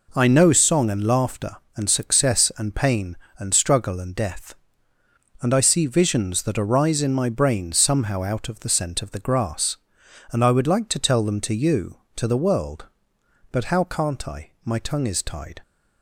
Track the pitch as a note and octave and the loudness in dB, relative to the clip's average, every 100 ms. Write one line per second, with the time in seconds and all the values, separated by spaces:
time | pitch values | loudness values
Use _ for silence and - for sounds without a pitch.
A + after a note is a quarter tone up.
0 | _ C#3 B2 C3 F3 C#3 - D#3+ A2+ G2+ | _ 2 6 8 8 6 4 2 0 0
1 | G#2 B2+ B2+ - G2+ - _ - G#2 - | 0 2 0 -6 -12 -12 _ -8 -2 -2
2 | - - C3+ A2+ - - G#2+ - C#3 A2+ | 0 2 2 2 0 -2 -6 0 0 0
3 | F#2 E2+ - - G2 - - C3+ G#2 F#2 | -2 -10 -18 -12 -2 0 4 2 2 -6
4 | F2+ F#2 G#2 - - - _ _ _ _ | -6 -4 -4 -6 -16 -20 _ _ _ _
5 | _ _ _ - B2+ C3 C3 E3+ D3+ E3 | _ _ _ -6 0 2 2 2 0 2
6 | F3 B2+ F#2+ F2 - G#2+ G#2 B2+ D#3 D3 | 2 0 -2 -4 -4 -2 0 2 2 0
7 | C#3+ C3+ B2 A2+ C#3+ A2 E2+ - - C#3 | 0 0 -2 0 0 0 0 2 4 2
8 | G#2 F#2+ F#2+ G#2+ - A2 - - F2 E2+ | 0 -4 -4 -4 -6 -10 -4 -4 -2 -6
9 | G2+ G2+ - C3 G2 D2+ - - _ _ | -8 -8 -2 -2 -2 -4 -6 -6 _ _
10 | _ - - A#2 B2 B2 C3 G3+ A3 D#3 | _ -20 -6 2 4 4 2 0 -2 -4
11 | - A#2+ G#2+ G#2 - A2 D#3 C3+ F2 - | 2 2 2 -2 -2 -2 0 0 -4 -14
12 | _ - A2+ B2 F#3 D3+ D2 D2 - _ | _ -6 -2 0 0 0 -4 -10 -18 _
13 | _ _ _ _ _ C3 - F3+ F3+ - | _ _ _ _ _ -4 0 0 0 -2
14 | D3+ C3 - D2 - _ - A2+ - D3+ | -2 -4 -10 -12 -16 _ -4 -4 -2 -2
15 | B2+ F2+ - D#2 D2 - - _ _ _ | -2 -4 -6 -10 -12 -16 -20 _ _ _